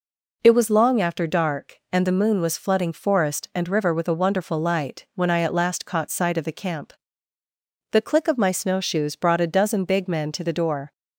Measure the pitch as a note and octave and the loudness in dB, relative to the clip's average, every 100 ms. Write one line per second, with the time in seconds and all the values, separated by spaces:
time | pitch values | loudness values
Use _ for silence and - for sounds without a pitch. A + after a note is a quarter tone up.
0 | _ _ _ _ A#3 A#3 A3 G#3 A#3+ B3 | _ _ _ _ 6 6 4 4 4 2
1 | F3 - E3 F3 D#3+ C#3+ - - _ F#3 | -2 -2 -2 0 0 -4 -10 -20 _ 0
2 | F#3 F#3 G#3+ G3+ E3 - - F#3+ E3+ - | 2 2 2 2 0 -4 -2 0 0 -4
3 | G3+ G3 D3+ - - F#3 E3+ G3+ G3 D#3+ | 0 2 0 -4 -8 -6 -2 0 0 0
4 | E3 E3 F#3 G3 - D#3 E3+ E3+ C#3 - | -2 0 0 0 -2 -2 0 -2 -4 -10
5 | _ - F3+ E3+ E3 F3 F3 - - F3 | _ -2 0 2 0 0 -2 -4 -6 -6
6 | D3+ - F3 E3+ D#3 - F#3+ D#3+ D3 - | -4 -2 0 0 -4 -6 -8 -8 -10 -20
7 | _ _ _ _ _ _ _ _ _ A3 | _ _ _ _ _ _ _ _ _ -2
8 | - D#4 - B3 F#3+ F#3 F#3+ F#3+ - D#3+ | 2 0 2 0 0 0 -2 -2 -2 -2
9 | D3 - F3 E3+ E3+ F#3+ G#3+ G3 F3+ G3 | -2 -2 0 2 2 0 0 -2 0 -2
10 | F3+ E3 D3+ D3+ E3 D#3+ E3 C#3+ C#3+ _ | 0 -4 -4 -4 -4 -2 -2 -2 -8 _
11 | _ | _